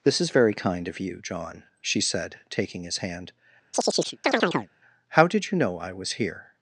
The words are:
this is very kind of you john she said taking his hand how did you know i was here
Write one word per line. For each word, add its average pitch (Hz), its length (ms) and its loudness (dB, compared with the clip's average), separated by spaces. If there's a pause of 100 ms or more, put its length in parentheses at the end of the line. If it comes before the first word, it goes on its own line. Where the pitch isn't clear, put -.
this - 160 4
is 170 120 0
very 113 240 6
kind 87 320 -2
of 90 120 -8
you 95 220 -6
john 87 400 -10 (180)
she - 220 -2
said 87 380 -4 (100)
taking 95 340 -4
his 87 140 -8
hand 87 360 -8 (1800)
how 160 160 8
did 185 260 0
you 190 60 2
know 95 220 2
i 92 140 -8
was 95 200 -8
here 82 380 -4 (100)